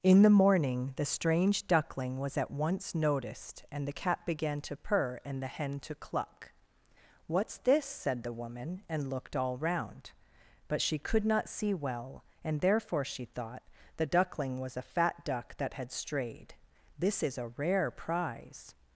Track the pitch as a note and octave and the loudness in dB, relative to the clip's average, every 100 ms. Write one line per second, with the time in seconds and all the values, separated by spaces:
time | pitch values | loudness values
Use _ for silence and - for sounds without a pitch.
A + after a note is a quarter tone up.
0 | F#3 F#3+ G#3 G#3 G3 F#3+ C#3 B2 C3 C3+ | 10 10 10 10 8 6 2 0 -4 -2
1 | D3 - E3 E3 F#3+ G3+ - E3 - - | -2 0 2 4 2 0 2 2 2 -6
2 | C3 C3 C#3 D3 B2+ C#3+ D#3 F#3 - D#3+ | -4 -4 -2 -2 -2 -2 -2 -2 -4 0
3 | D#3 C#3+ A#2 - - - - C#3+ C#3+ - | 2 0 -2 -10 -14 -16 -10 -6 -6 -2
4 | F#3 E3+ - D#3 D3+ D3 - C#3+ - G3+ | -2 -2 -2 -2 -2 -4 -6 -10 0 0
5 | C3 B2 C#3 C3+ C3 - C#3 C#3 - D#3 | 2 -4 -6 -6 -6 -4 -4 -4 -8 -12
6 | - D3+ - _ - _ _ _ _ - | -4 -4 -4 _ -20 _ _ _ _ -20
7 | - _ - E3 A3 - B3 D4+ - - | -20 _ -4 -2 -2 -2 2 2 2 -4
8 | C#3+ B2 A#2+ A#2 A#2 A#2+ C#3 F#3 - D#3 | -2 -2 -4 -6 -8 -8 -8 -8 -4 -4
9 | C#3 C3 - C#3+ B2+ B2+ D#3+ F3 G#2+ C3+ | -2 -4 -4 -2 -2 -2 -2 -2 -4 -10
10 | - - _ - - - - D3+ - D#3 | -20 -20 _ -20 -20 -20 -4 -2 0 -2
11 | - A3 G#3+ A3 - - G#3 F#3 C#3 A#2+ | 2 2 4 0 -2 -4 -2 -2 -2 -6
12 | C3 C#3 - _ D#3+ D3+ F3+ A3 - D#3+ | -8 -14 -20 _ -4 2 2 2 0 -2
13 | C3 - B2 - A2+ A#2+ - - - - | -2 -6 -8 -8 -8 -10 -16 -20 -20 -4
14 | D3+ F3 F#3 - C3+ B2+ C3 B2+ - - | 2 2 2 -2 -4 -4 -6 -8 -6 0
15 | E3+ - - B2 - - C#3 - B2 - | 0 0 -4 -4 -6 -6 -6 -4 -8 -8
16 | - D3 A#2+ - - - - _ - - | -6 -4 -6 -10 -18 -20 -20 _ -20 -2
17 | F3+ - D3 B2+ A#2+ A#2 D3+ F#3+ C#3 - | -2 0 -4 -4 -8 -4 0 0 0 -4
18 | - E3+ D#3+ A#2 - - - - _ | -4 -2 -4 -6 -14 -18 -20 -20 _